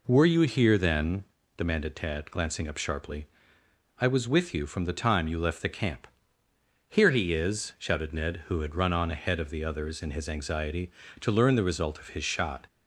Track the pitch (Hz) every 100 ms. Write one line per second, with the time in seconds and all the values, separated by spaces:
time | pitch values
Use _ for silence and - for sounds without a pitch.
0 | - 127 170 165 160 - 113 104 87 78
1 | 78 98 - _ _ - 85 80 78 -
2 | 82 73 - 90 80 - 76 76 - 71
3 | - 76 76 _ _ _ _ _ _ _
4 | 127 131 117 156 175 80 71 - 85 -
5 | 117 98 80 82 85 80 87 - 95 73
6 | - _ _ _ _ _ _ _ _ -
7 | 202 127 90 80 87 104 - - - 80
8 | 78 78 82 80 - 87 76 78 92 85
9 | 82 78 - 85 76 80 78 76 76 78
10 | 80 76 78 76 73 78 76 82 90 -
11 | - - - 104 127 123 90 87 78 76
12 | - - 76 - 82 67 - _